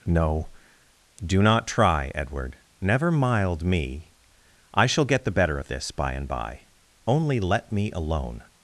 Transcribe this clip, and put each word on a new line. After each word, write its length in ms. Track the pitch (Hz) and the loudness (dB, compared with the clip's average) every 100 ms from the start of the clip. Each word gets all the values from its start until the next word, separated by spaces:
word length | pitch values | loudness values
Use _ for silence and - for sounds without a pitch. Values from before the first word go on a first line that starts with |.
"No, 440 | - 85 80 78 80 - _ _ _ _ _ - | 2 2 2 -2 -6 -14 _ _ _ _ _ -14
do 160 | 85 95 | 0 4
not 260 | 104 113 - | 4 4 0
try, 440 | - 101 78 67 | 2 2 2 -2
Edward. 420 | - 69 71 65 - _ _ | -6 -6 -6 -8 -12 _ _
Never 320 | 92 123 170 | 0 2 2
mild 520 | 160 127 113 92 82 | 2 2 2 0 0
me! 480 | 90 90 67 71 - _ _ _ _ _ _ | 0 0 -2 -8 -14 _ _ _ _ _ _
I 120 | - | 2
shall 200 | 127 - | 2 2
get 200 | 143 135 | 2 0
the 60 | - | 0
better 280 | 92 85 69 | 0 2 0
of 100 | 67 | -4
this, 240 | 65 - | -8 -8
by 220 | - 69 | -4 -4
and 140 | 65 67 | -4 -6
by: 340 | 64 55 - _ _ _ _ - | -6 -8 -12 _ _ _ _ 0
only 320 | 147 151 127 | 0 2 0
let 320 | 92 98 - | 0 -2 -2
me 200 | 104 104 | -4 -2
alone." 520 | 87 78 78 64 58 - _ | -4 -2 -2 -4 -10 -16 _